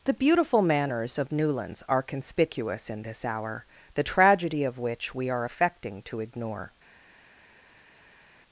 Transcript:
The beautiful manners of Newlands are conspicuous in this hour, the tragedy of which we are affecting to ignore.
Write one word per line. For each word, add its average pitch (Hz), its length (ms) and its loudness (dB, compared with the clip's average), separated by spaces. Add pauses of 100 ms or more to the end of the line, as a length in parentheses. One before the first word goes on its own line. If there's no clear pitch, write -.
The 269 120 0
beautiful 294 480 4
manners 143 560 0
of 139 120 -2
Newlands 143 560 -2
are 131 140 2
conspicuous 135 880 -2
in 107 140 -6
this 113 200 -6
hour, 110 440 -6 (260)
the 147 100 0
tragedy 175 640 4
of 127 160 -2
which 120 340 -4
we 127 160 -4
are 123 160 0
affecting 120 600 -2
to 113 180 -6
ignore. 110 540 -8 (1800)